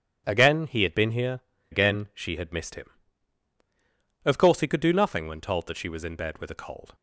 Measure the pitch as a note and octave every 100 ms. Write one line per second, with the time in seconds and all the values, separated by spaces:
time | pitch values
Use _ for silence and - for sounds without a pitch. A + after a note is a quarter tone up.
0 | _ _ - G#2 C3+ D#3 D#3 A#2 F2+ G#2+
1 | A2 A#2 B2 B2+ _ _ _ - G2+ G#2
2 | G#2 - - D#2+ E2+ E2 - - - _
3 | _ _ _ _ _ _ _ _ _ _
4 | _ _ D3 C3+ F3+ - D3 D#3 E3 F3
5 | G#3 F2+ D#2 D#2 - F2+ - E2 F2 D#2+
6 | E2 E2+ D#2+ - D#2+ D#2+ - - - _